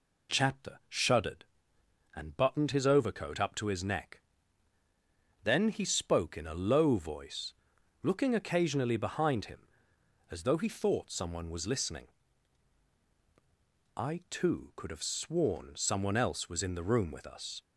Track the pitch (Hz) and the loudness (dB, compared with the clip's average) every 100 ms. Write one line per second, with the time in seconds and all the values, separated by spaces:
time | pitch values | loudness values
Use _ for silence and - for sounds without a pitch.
0 | _ _ - - 135 135 - - _ - | _ _ -4 2 2 0 -14 -16 _ -2
1 | - 123 87 - - _ _ _ _ _ | 4 4 2 -10 -20 _ _ _ _ _
2 | _ - 76 - 131 - 147 139 135 143 | _ -12 -12 2 2 2 0 2 6 6
3 | 107 - 73 76 98 - 104 92 95 90 | 4 -4 -8 -2 -2 0 -2 -2 -2 -2
4 | - - _ _ _ _ _ _ _ _ | -4 -20 _ _ _ _ _ _ _ _
5 | _ _ _ _ 104 143 220 - 185 - | _ _ _ _ 2 4 4 0 -2 -2
6 | - 143 82 - 80 80 95 139 160 107 | 2 2 2 -6 -8 -2 2 4 6 2
7 | 78 73 69 - - _ _ _ _ _ | 0 -10 -10 -12 -12 _ _ _ _ _
8 | 139 185 269 226 - 175 170 139 123 113 | -4 0 2 0 0 0 2 2 2 0
9 | 101 - 156 120 - 71 _ _ _ _ | 0 0 2 2 -4 -14 _ _ _ _
10 | _ _ _ 82 85 160 220 - 208 120 | _ _ _ -4 0 2 0 -2 0 0
11 | - - 87 85 82 82 92 135 - 76 | -4 -6 -6 -6 -6 -6 -4 -4 -4 -8
12 | 60 _ _ _ _ _ _ _ _ _ | -14 _ _ _ _ _ _ _ _ _
13 | _ _ _ _ _ _ _ _ _ - | _ _ _ _ _ _ _ _ _ -6
14 | 127 170 _ - 180 90 65 - - 80 | -4 -6 _ 0 0 0 -6 -12 -10 -6
15 | - - - 170 139 76 64 73 - 98 | -6 -6 -4 0 2 0 -8 -6 -2 0
16 | 98 107 110 - - 85 95 87 87 120 | 2 2 2 -2 -6 -4 -4 -4 2 2
17 | 87 65 71 62 - - _ | 2 -4 -14 -12 -12 -12 _